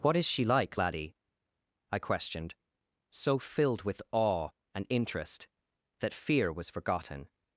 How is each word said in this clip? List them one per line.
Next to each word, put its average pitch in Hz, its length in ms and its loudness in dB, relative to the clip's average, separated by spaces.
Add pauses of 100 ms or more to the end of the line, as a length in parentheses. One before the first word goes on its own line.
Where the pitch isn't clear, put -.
"What 156 140 4
is 175 120 2
she - 160 0
like, 113 360 2
Laddie?" 85 380 -2 (760)
I 104 80 -2
questioned, 85 560 -4 (560)
so - 280 0
filled 131 440 0
with 101 180 -2 (120)
awe 98 380 2 (240)
and 95 140 -4
interest, 113 600 -2 (520)
that 110 140 -2
fear 120 380 2
was 82 180 -6
forgotten. 80 580 -4 (280)